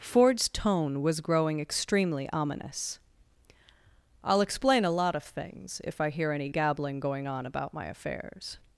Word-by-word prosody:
Ford's 250 -1 +6
tone 155 -9 0
was 160 0 +1
growing 160 -1 +2
extremely 155 -2 +1
ominous. 150 -2 -3 1.3
"I'll 195 - +5
explain 260 +4 +4
a 175 - +3
lot 175 0 +2
of 150 - -4
things - - -10
if - - -6
I 155 - +2
hear 155 0 -1
any 145 -1 -3
gabbling 145 -2 -1
going 140 -1 -3
on 130 -2 -5
about 125 - -6
my - - -8
affairs." - - -9
155 Hz, 150 wpm, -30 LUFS, 140-180 Hz, 1.3 s, Ford's